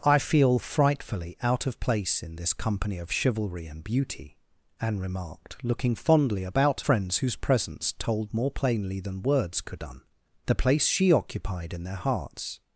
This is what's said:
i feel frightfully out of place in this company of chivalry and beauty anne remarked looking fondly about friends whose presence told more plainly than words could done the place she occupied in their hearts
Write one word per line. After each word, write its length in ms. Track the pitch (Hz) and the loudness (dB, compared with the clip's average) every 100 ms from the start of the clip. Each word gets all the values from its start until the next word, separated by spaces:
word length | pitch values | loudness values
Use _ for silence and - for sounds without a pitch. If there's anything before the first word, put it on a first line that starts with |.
i 140 | 147 143 | 4 2
feel 400 | - 151 135 123 | 4 4 6 4
frightfully 800 | - - 143 147 - 98 85 - | 0 2 2 2 -6 -6 -6 -4
out 240 | 123 123 139 | 0 0 -2
of 120 | - | -2
place 440 | - 110 98 - | 0 0 -2 -6
in 120 | 82 | -8
this 180 | 82 87 | -6 -6
company 440 | - 113 101 104 90 | -2 -2 0 -2 -2
of 140 | 85 | -4
chivalry 560 | - 131 110 104 87 82 | 0 0 0 -4 -4 -8
and 180 | 78 | -10
beauty 540 | 90 123 135 - 73 _ _ _ _ _ | -2 -2 -2 -6 -12 _ _ _ _ _
anne 200 | 113 104 | -2 -2
remarked 640 | 95 92 85 78 - - | -2 -4 -6 -12 -16 -6
looking 320 | 120 117 123 | -2 0 0
fondly 500 | 113 - 160 135 98 | 0 4 4 4 0
about 380 | 92 135 143 - | 0 2 2 2
friends 340 | - 113 92 - | 2 2 2 -2
whose 180 | 127 - | -2 -2
presence 560 | - 127 - - - | 2 2 2 -6 -8
told 420 | - - 110 107 | -4 -2 -2 -2
more 160 | 110 131 | -2 -2
plainly 480 | - 131 117 95 95 | 0 0 0 -2 -4
than 240 | 95 95 | -4 -2
words 380 | 120 143 90 - | 2 2 0 -6
could 180 | - 82 | -8 -10
done 240 | 78 65 _ _ _ _ - | -10 -12 _ _ _ _ 0
the 100 | 117 | 2
place 300 | 127 147 - | 4 4 2
she 260 | - 190 | 4 6
occupied 600 | 135 - 98 - 90 85 | 4 2 -4 -4 -4 -6
in 120 | 85 | -6
their 180 | 87 95 | -6 -4
hearts 560 | 135 110 71 - - - _ | -2 -2 -4 -10 -12 -12 _